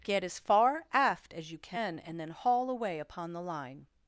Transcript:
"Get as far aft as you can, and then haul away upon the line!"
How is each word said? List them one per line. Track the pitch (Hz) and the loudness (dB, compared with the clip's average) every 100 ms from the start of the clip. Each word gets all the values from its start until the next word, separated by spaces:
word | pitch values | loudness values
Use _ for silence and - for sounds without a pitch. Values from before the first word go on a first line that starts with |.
"Get | - 202 | 0 0
as | 180 - | 0 -8
far | - 208 247 302 - | 4 6 6 2 0
aft | - - 180 - | 2 4 2 -8
as | - 156 | -12 -10
you | 160 | -14
can, | - - 208 160 | -8 -4 -4 -6
and | - 165 | -10 -10
then | 160 | -10
haul | 165 247 247 254 | -2 0 2 0
away | 247 220 160 | -2 -4 -4
upon | 151 - 170 | -8 -10 -8
the | 170 | -8
line!" | 180 160 127 139 139 _ | -6 -8 -8 -14 -20 _